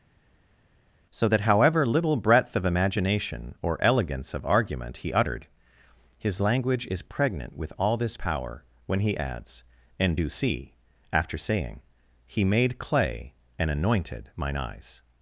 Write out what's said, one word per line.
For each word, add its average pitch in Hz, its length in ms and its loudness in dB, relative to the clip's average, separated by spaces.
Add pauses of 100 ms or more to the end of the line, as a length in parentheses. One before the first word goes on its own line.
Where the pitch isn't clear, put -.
(1120)
So - 180 0
that 104 120 4
however 123 460 4
little 156 300 2
breadth 113 380 4
of 92 120 0
imagination 92 960 0
or 85 200 0
elegance 85 520 0
of 67 100 -6
argument 71 540 -2
he - 140 -6
uttered, 67 340 0 (720)
his 98 200 -2
language 120 480 0
is 92 140 -4
pregnant 92 560 -4
with 78 220 -6
all 107 180 2
this 113 220 -4
power 65 480 -4 (220)
when 95 120 0
he 104 180 0
adds: 64 460 -8 (360)
and 87 180 2
do 76 160 0
see, 67 420 -2 (400)
after 78 240 0
saying: 71 460 -2 (420)
He 101 200 0
made 123 340 2
clay 67 540 -2 (260)
and 82 100 2
anointed 80 680 -2
mine 69 180 -4
eyes. 58 480 -8 (180)